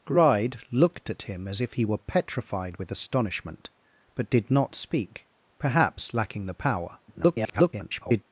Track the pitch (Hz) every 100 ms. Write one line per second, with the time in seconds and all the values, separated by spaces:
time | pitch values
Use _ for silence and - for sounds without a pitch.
0 | - 170 156 107 120 - - 120 170 -
1 | - - - 92 95 98 123 - 107 104
2 | - 185 - - - 95 92 87 90 98
3 | - 131 104 - 85 80 - _ _ _
4 | _ - 113 120 104 139 135 - - 160
5 | 95 - _ _ _ _ 143 143 156 -
6 | - 120 107 104 95 87 143 98 85 -
7 | - - 170 117 - - 170 107 - -
8 | - 110 _